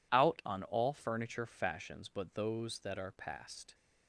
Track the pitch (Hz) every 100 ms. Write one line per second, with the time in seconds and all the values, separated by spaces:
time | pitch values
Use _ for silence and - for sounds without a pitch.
0 | _ 123 156 - - 98 95 113 123 143
1 | - 113 113 - 117 - 95 78 - 80
2 | 104 101 95 - 107 113 113 - 101 95
3 | 95 - - 71 - - - - _ _